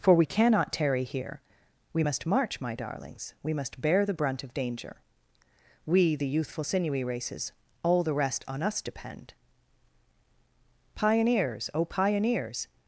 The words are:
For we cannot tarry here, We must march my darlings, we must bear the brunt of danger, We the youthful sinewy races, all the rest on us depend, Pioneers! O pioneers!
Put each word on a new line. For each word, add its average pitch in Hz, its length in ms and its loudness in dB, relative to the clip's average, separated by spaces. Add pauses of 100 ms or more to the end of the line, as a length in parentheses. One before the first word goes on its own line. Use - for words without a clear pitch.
For 185 140 8
we 165 100 6
cannot 220 480 2
tarry 135 300 0
here, - 380 -8 (520)
We 165 100 2
must 151 260 -2
march 226 340 0
my 120 140 -4
darlings, - 680 -10
we 156 100 -2
must 143 280 -4
bear 185 240 2
the 196 80 -2
brunt 139 300 -2
of 127 100 -14
danger, 123 440 -6 (880)
We 165 300 4
the 139 120 -2
youthful 147 380 -2
sinewy 147 400 0
races, - 480 -6 (320)
all 175 200 4
the 156 120 0
rest 139 340 -2
on 135 140 -4
us 202 200 -2
depend, - 520 -12 (1600)
Pioneers! 214 800 2
O 165 100 2
pioneers! 202 840 -2 (200)